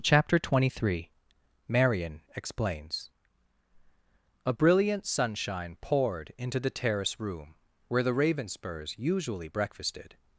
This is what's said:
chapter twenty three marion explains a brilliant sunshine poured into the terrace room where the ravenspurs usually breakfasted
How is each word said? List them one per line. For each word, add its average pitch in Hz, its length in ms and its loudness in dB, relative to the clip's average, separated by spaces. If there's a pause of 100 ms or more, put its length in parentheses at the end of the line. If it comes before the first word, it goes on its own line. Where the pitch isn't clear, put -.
chapter 151 360 4
twenty 131 400 2
three 87 320 0 (560)
marion 104 540 2 (140)
explains - 760 -4 (1400)
a 127 60 0
brilliant 196 540 4
sunshine 98 760 -4
poured 110 560 0
into 123 200 -4
the 127 120 0
terrace 104 500 -2
room 82 360 -6 (340)
where 123 140 2
the 123 100 2
ravenspurs 117 840 -2
usually 120 520 -2
breakfasted - 680 -6 (240)